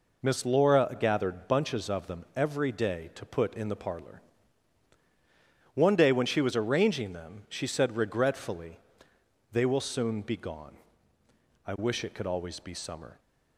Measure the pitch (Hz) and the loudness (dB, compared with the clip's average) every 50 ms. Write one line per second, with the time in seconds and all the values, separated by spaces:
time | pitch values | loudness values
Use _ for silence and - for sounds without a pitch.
0 | _ _ _ _ - 135 127 - - 123 123 135 143 143 143 139 123 - 127 - | _ _ _ _ 0 0 0 0 0 2 4 6 6 8 6 6 4 2 0 0
1 | 117 110 104 104 104 92 87 90 87 - 127 139 151 - - 110 95 - 101 95 | 2 2 2 2 0 -2 -2 -4 -2 0 2 2 2 -2 -4 -4 -2 -2 -4 -4
2 | 85 - 87 85 - _ _ 131 143 151 147 143 147 139 113 101 117 101 90 82 | -4 -8 -12 -12 -12 _ _ -2 -2 -2 -2 -2 -2 -2 0 0 -2 -2 -2 -4
3 | 80 80 - - - - - - 117 98 - 113 107 104 101 - - 101 87 85 | -8 -14 -14 -16 -16 -4 0 0 0 0 -2 -6 -4 -4 -6 -6 -6 -8 -8 -8
4 | 71 58 52 - _ _ _ _ _ _ _ _ _ _ _ _ _ _ _ _ | -12 -16 -20 -20 _ _ _ _ _ _ _ _ _ _ _ _ _ _ _ _
5 | _ _ _ _ _ _ _ _ _ _ _ _ _ _ _ 127 156 190 208 175 | _ _ _ _ _ _ _ _ _ _ _ _ _ _ _ 4 4 6 8 8
6 | 160 135 131 123 123 - - 160 143 127 113 117 107 107 135 160 208 226 170 135 | 6 6 6 4 2 2 2 2 2 2 2 0 0 2 4 4 4 2 2 -2
7 | 110 95 87 85 82 80 101 104 - _ - - 143 123 - - 135 120 107 117 | -6 -8 -8 -12 -12 -14 -16 -18 -16 _ -8 -6 -6 -4 2 2 2 2 2 0
8 | 113 101 101 113 127 135 135 - - - 98 85 82 82 85 - _ _ _ _ | -2 0 2 2 2 2 0 -2 -8 -8 -8 -8 -10 -14 -16 -20 _ _ _ _
9 | - _ _ _ _ _ _ _ _ _ - 120 123 127 131 139 - - - 135 | -20 _ _ _ _ _ _ _ _ _ 0 2 2 2 2 0 -2 -4 -4 -2
10 | 120 113 110 107 98 - 113 - - 92 80 76 76 71 - - _ _ _ _ | -2 -2 -2 -4 -4 -6 -6 -6 -6 -10 -10 -10 -14 -18 -20 -20 _ _ _ _
11 | _ _ _ _ _ _ _ _ _ _ _ _ _ - 101 98 104 120 117 - | _ _ _ _ _ _ _ _ _ _ _ _ _ -10 -6 -2 -2 -2 -2 -2
12 | - 101 - - 98 92 90 90 87 87 82 - - 92 85 - - - 85 80 | -8 -8 -8 -6 -4 -4 -4 -4 -4 -8 -10 -12 -12 -12 -12 -12 -12 -12 -12 -14
13 | 82 58 - _ _ _ _ _ _ _ _ | -14 -18 -20 _ _ _ _ _ _ _ _